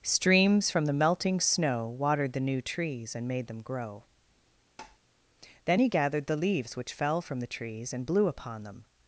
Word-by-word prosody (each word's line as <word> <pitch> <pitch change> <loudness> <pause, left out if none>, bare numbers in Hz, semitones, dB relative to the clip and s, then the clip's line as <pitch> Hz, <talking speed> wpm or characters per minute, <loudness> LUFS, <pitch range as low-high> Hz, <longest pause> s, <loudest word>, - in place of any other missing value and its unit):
Streams 195 +2 +5
from 165 -4 +1
the 145 - 0
melting 180 +5 +2
snow 130 -11 +2
watered 140 +3 -1
the 135 - -4
new 130 -1 -2
trees 130 -7 -5
and 120 +1 -7
made 125 -2 -4
them 115 -1 -11
grow. 115 -3 -9 1.6
Then 175 +7 +4
he 260 - +6
gathered 145 - 0
the 155 - 0
leaves 165 - -2
which 125 -1 -8
fell 150 +4 -1
from 140 -6 -8
the 120 - -6
trees 115 +1 -8
and 125 0 -6
blew 200 +7 +3
upon 115 -9 -8
them. 100 -2 -16
140 Hz, 180 wpm, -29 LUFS, 120-170 Hz, 1.6 s, he